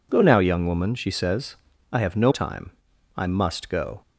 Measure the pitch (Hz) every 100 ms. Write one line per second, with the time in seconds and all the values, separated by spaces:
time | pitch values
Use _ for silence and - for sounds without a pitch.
0 | _ - 190 110 92 87 87 85 92 123
1 | 98 - 90 104 - - _ _ _ 123
2 | 95 110 120 - 73 - - _ _ _
3 | _ - 92 95 92 - - 87 69 -
4 | _